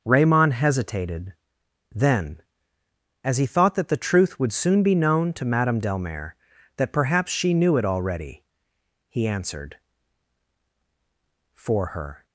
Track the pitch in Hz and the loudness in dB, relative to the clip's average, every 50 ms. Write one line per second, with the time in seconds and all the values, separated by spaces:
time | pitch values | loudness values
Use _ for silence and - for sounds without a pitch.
0 | _ 113 123 135 156 160 160 156 160 156 127 117 151 147 135 131 110 - - 98 | _ 4 4 6 6 6 6 6 4 4 2 2 0 0 2 0 -4 -4 -4 -6
1 | 90 85 85 82 87 95 - _ _ _ _ _ _ _ _ _ _ _ - 104 | -4 -4 -6 -8 -8 -12 -16 _ _ _ _ _ _ _ _ _ _ _ -4 0
2 | 127 143 131 104 85 76 78 76 _ _ _ _ _ _ _ _ _ _ _ _ | 2 2 2 2 -2 -6 -10 -14 _ _ _ _ _ _ _ _ _ _ _ _
3 | _ _ _ _ - 131 131 127 139 - - 180 180 202 - - 127 - 151 - | _ _ _ _ -6 -4 -2 -2 -2 0 2 2 2 2 2 -2 -2 -2 -4 -4
4 | - - - 180 190 180 - - 135 117 - - - 180 190 208 196 202 190 175 | -2 2 4 4 4 4 0 -4 -4 -2 -2 -2 0 2 2 2 4 2 2 2
5 | 156 156 156 160 170 170 165 - 131 120 120 120 123 123 117 113 101 104 95 95 | 2 2 2 2 0 -2 -4 -4 -4 -2 0 0 0 0 0 -2 -2 -2 -4 -4
6 | 90 85 80 76 76 80 - _ _ _ _ _ _ _ _ - 135 - - 151 | -4 -6 -8 -8 -10 -12 -14 _ _ _ _ _ _ _ _ -4 -4 -2 0 -2
7 | 139 131 170 180 180 - - - - 180 170 165 175 180 156 127 101 98 95 92 | 0 0 0 -2 -2 -2 -6 -2 0 0 2 2 2 2 2 2 0 0 -2 -2
8 | 92 92 90 82 78 69 62 - _ _ _ _ _ _ _ _ _ _ _ _ | -2 -4 -4 -6 -8 -12 -14 -18 _ _ _ _ _ _ _ _ _ _ _ _
9 | _ _ _ 123 110 110 104 98 90 - - 76 71 73 - _ _ _ _ _ | _ _ _ -4 -2 -2 -2 -4 -6 -8 -10 -10 -12 -14 -16 _ _ _ _ _
10 | _ _ _ _ _ _ _ _ _ _ _ _ _ _ _ _ _ _ _ _ | _ _ _ _ _ _ _ _ _ _ _ _ _ _ _ _ _ _ _ _
11 | _ _ _ _ _ _ _ _ _ _ _ _ - - 110 104 92 87 - 90 | _ _ _ _ _ _ _ _ _ _ _ _ -4 -2 -2 -2 -2 -4 -6 -10
12 | 76 71 73 - _ _ | -10 -10 -14 -18 _ _